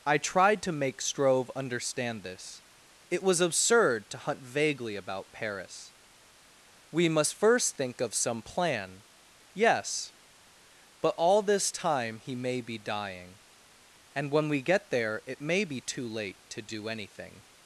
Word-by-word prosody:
I 145 +1 +4
tried 190 +7 +4
to 185 - -2
make 140 -5 -3
Stroeve 130 -3 +2
understand 120 -4 -4
this 95 0 -12 0.5
it 180 0 -1
was 190 -2 +4
absurd 175 - +5
to - - -9
hunt 145 -2 -6
vaguely 135 -4 -1
about 95 0 -9
Paris. - - -8 1.0
We 170 +2 +3
must 155 -2 +3
first 230 +3 +5
think 125 -4 -5
of - - -3
some 115 -2 +1
plan. 110 - -3 0.5
"Yes; - - +2 0.9
but - - +2
all 185 +6 +5
this 205 -2 +3
time 125 -10 -2
he 130 +4 -9
may 125 0 -3
be 115 -1 -9
dying, 100 -2 -8 0.7
and 140 +1 -3
when 155 0 +2
we 145 -2 0
get 195 +8 +1
there 110 -2 -1
it 130 +1 -10
may 175 +8 +1
be 135 - -8
too 125 0 -6
late 110 -4 -8
to 115 - -9
do 110 0 -9
anything." 110 -3 -10
130 Hz, 150 wpm, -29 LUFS, 110-165 Hz, 1.0 s, absurd